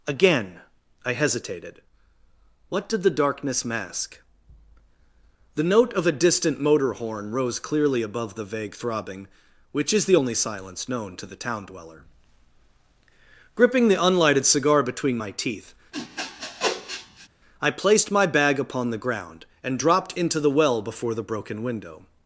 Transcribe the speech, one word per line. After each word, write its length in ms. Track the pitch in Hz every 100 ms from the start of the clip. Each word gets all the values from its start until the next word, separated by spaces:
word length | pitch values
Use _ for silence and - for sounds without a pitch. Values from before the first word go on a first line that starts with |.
| -
Again 540 | 135 190 143 95 90 - _ _ _
I 80 | 123
hesitated. 680 | 120 147 120 - 90 - - _ _ _ _ _ _ _ _ _
What 200 | 180 -
did 140 | 220
the 80 | 185
darkness 520 | 139 143 135 143 123
mask? 560 | 120 117 92 - - - _ _ _ - _ - _ _ _ _ _ _ _
The 80 | -
note 300 | 165 214 247
of 140 | 196 170
a 40 |
distant 480 | 139 175 - 170 127
motor 340 | 143 151 135
horn 380 | 101 113 107 104
rose 280 | 120 127 113
clearly 420 | - 156 147 127
above 320 | 110 117 113
the 100 | 113
vague 300 | 101 110 104
throbbing 520 | - 120 110 98 95 98 _ _ _ _
which 200 | 143 147
is 120 | 214
the 100 | 185
only 220 | 175 127
silence 540 | 110 113 101 95 90 -
known 260 | 127 101 90
to 100 | 92
the 80 |
town 320 | 92 123 110 92
dweller. 380 | 92 82 80 67 _ _ _ _ _ _ _ _ _ _ _ _ - _
Gripping 340 | - 240 254 233
the 140 | 180
unlighted 440 | 175 185 156 139 131
cigar 340 | 147 143 147
between 380 | 127 - 139 120
my 160 | 104
teeth, 420 | - 131 104 - - _ - - - - - - - - - - - - - - _ _ _
I 120 | 147
placed 400 | 147 196 214 -
my 160 | 202 190
bag 320 | 147 143 139
upon 320 | 123 131 120
the 80 | 113
ground 480 | 123 110 87 82 - _
and 160 | 127 127
dropped 380 | 143 185 185 180
into 220 | 170 160
the 120 | 147
well 320 | 139 151 117
before 320 | 107 - 120
the 80 | 113
broken 400 | 104 107 - 107
window. 440 | 120 113 90 80 92 _